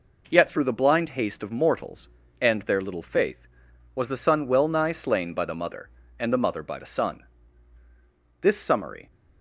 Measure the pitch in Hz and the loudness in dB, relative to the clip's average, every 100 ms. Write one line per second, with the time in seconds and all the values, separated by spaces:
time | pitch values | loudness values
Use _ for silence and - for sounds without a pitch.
0 | _ _ - 170 160 156 127 117 135 165 | _ _ 2 4 4 2 0 2 4 4
1 | 160 131 107 - 101 117 160 123 - - | 0 -4 -4 -4 -8 0 0 0 -6 -12
2 | - _ _ _ 123 110 101 98 95 104 | -12 _ _ _ 2 2 0 -2 -2 -8
3 | - 175 82 - - _ - - - - | -4 -2 -2 -6 -20 _ -20 -20 -12 -6
4 | 123 131 - 151 131 127 156 160 156 165 | -4 0 2 2 2 2 2 0 0 -2
5 | - 104 85 85 82 82 85 - - - | 0 0 0 -4 -4 -4 -6 -8 -16 -20
6 | - - 117 127 107 80 76 69 - - | -20 -6 -2 2 0 -2 -8 -10 -4 -2
7 | 107 60 - _ - _ _ - - _ | -2 -4 -20 _ -20 _ _ -20 -20 _
8 | _ _ _ _ 185 - - 120 76 50 | _ _ _ _ 2 2 2 0 -2 -14
9 | - _ _ _ | -20 _ _ _